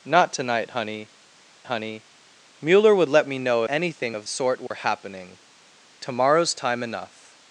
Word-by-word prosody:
"Not 170 +4 +4
tonight, 120 -5 -3
Honey 110 -1 -7 0.5
Honey. 110 -2 -7 0.6
Mueller 200 +7 +7
would 165 -7 +3
let 150 0 +5
me 135 -1 -6
know 120 -2 +1
anything 145 -6 -3
of 105 0 -10
sort 130 +4 -2
were - - -10
happening. 95 -2 -6 0.6
Tomorrow's 140 +6 +2
time 120 -2 -3
enough." 120 -2 -11
125 Hz, 135 wpm, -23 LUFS, 110-155 Hz, 0.6 s, Mueller